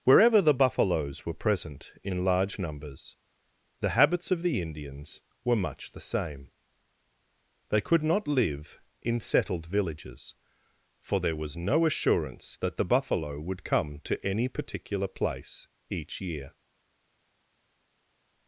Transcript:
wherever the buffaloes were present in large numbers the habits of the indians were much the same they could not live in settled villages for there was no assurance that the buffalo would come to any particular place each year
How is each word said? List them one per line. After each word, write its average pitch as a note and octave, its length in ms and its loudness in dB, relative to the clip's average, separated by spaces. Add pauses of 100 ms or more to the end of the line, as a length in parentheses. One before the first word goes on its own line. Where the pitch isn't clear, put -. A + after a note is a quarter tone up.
wherever G#3 380 8
the D3+ 140 4
buffaloes F#2 720 2
were E2 160 -6
present E2 500 -2 (100)
in F2+ 220 0
large F#2 320 2
numbers D2+ 600 -8 (640)
the G2+ 80 0
habits D3 420 4
of E3+ 120 0
the D3 180 0
indians D2 600 -8 (220)
were A#2+ 140 2
much E2 340 -4
the - 160 -10
same D#2 460 -4 (1120)
they G#2+ 140 2
could D#3+ 220 2
not F3 220 0
live E2+ 540 0 (220)
in A#2+ 180 0
settled F#2 480 0
villages E2+ 680 -4 (680)
for - 180 0
there E2 160 0
was D#2 220 -4
no A2+ 280 2
assurance F2 760 0
that F#2 160 -2
the G2+ 80 0
buffalo E2+ 560 0
would F2+ 240 -4
come D2+ 400 0
to - 200 -4
any G#2 220 0
particular - 640 -4
place - 580 -4 (220)
each E2 320 -6
year D2+ 320 -6 (1900)